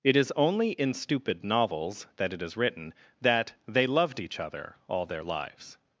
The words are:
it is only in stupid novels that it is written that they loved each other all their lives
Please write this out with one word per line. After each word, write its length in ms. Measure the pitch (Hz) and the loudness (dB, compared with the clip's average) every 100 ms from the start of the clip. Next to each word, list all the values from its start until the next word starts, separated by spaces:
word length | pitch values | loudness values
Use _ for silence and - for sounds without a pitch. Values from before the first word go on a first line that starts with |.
it 120 | 135 | 6
is 180 | 135 131 | 4 2
only 360 | - 151 208 226 | 4 4 4 0
in 240 | - 135 | 0 -2
stupid 480 | 127 - 143 123 87 | -2 -2 -2 -2 -4
novels 640 | 101 113 110 80 82 104 - - | 0 2 2 0 -4 -8 -16 -4
that 160 | 95 | -2
it 80 | 90 | -2
is 160 | 85 107 | -6 0
written 380 | 120 82 80 - - _ | -2 -2 -14 -14 -20 _
that 320 | 127 117 117 - - | 4 4 0 -10 -2
they 180 | 117 | 2
loved 340 | 127 143 170 127 | 2 2 2 -2
each 200 | 85 - | -8 -6
other 380 | 78 73 78 - - | -8 -8 -12 -16 -4
all 180 | 92 | -4
their 180 | 87 82 | -2 -6
lives 540 | 85 80 69 - - - _ _ | -4 -4 -6 -10 -20 -20 _ _